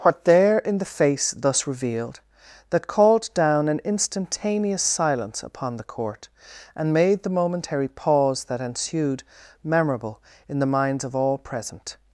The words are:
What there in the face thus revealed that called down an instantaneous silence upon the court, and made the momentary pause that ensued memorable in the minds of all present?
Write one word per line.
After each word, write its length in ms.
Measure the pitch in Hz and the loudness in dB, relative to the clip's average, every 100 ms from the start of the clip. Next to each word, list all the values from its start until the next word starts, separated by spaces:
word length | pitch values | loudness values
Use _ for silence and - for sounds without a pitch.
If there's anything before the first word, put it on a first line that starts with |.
What 220 | 175 165 | 2 2
there 320 | 175 175 202 214 | 4 6 6 2
in 220 | - 196 | 0 -4
the 60 | |
face 460 | 185 - 147 139 - - | -4 2 2 2 -4 0
thus 300 | 143 135 - | 0 0 -4
revealed 540 | 127 127 113 117 - _ _ - - _ | -4 -4 -4 -8 -12 _ _ -20 -20 _
that 160 | 170 - | -4 -2
called 420 | - 214 226 - | 4 6 6 0
down 320 | - 156 151 151 | 2 4 4 2
an 120 | 151 | 0
instantaneous 960 | - 208 - 196 180 - 214 208 208 190 | -2 -2 -2 -4 -6 -4 -2 -2 -2 -2
silence 640 | - - 160 131 104 - | -2 0 0 0 -4 -10
upon 340 | 113 - 131 117 | -14 -8 -8 -8
the 60 | |
court, 440 | - - 110 104 - _ - - - | -10 -8 -8 -8 -20 _ -20 -20 -16
and 160 | - 156 | -4 0
made 300 | 156 185 202 | 4 4 2
the 80 | 202 | 0
momentary 580 | 180 175 175 - 143 135 | 0 0 -2 -4 -4 -4
pause 580 | - - 147 139 131 | -4 2 4 4 0
that 160 | - 123 | -6 -6
ensued 600 | 123 120 - 160 147 131 - - - _ | -6 -6 -6 -2 -2 -4 -10 -20 -20 _
memorable 600 | 156 165 156 123 110 107 _ _ - | -2 0 0 -2 -6 -12 _ _ -8
in 120 | 143 | -2
the 60 | 135 | 0
minds 380 | 135 135 135 | 2 0 -2
of 100 | 131 | -4
all 240 | 131 135 135 | -2 -2 -2
present? 600 | - 123 - 95 - - _ | -6 -10 -10 -14 -16 -18 _